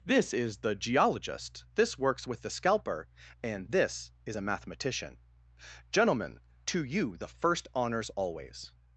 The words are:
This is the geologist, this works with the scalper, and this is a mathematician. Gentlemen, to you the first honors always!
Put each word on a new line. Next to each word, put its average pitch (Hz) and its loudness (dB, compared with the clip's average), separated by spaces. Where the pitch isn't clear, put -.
This 233 4
is 113 0
the 107 0
geologist, 117 0
this 233 2
works 131 0
with 123 -6
the 107 -8
scalper, 104 0
and 101 -4
this 151 0
is 110 -6
a 104 -4
mathematician. 98 -4
Gentlemen, 120 2
to 175 -2
you 127 -2
the - -10
first - 0
honors 117 -2
always! 82 -6